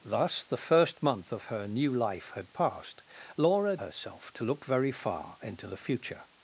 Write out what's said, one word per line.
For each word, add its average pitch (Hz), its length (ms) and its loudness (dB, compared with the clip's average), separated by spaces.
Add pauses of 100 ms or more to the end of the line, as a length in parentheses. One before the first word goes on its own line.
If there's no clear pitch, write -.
Thus 117 420 0
the 127 120 -2
first - 460 4
month 120 280 0
of 110 140 -6
her 104 220 -4
new 131 260 2
life 110 380 0
had 98 220 -10
passed - 500 -2 (340)
Laura 190 400 4
herself - 560 -10
to 117 120 -4
look 143 200 -2
very 135 260 4
far - 500 -6
into 98 260 -8
the 92 100 -6
future. - 480 -4 (180)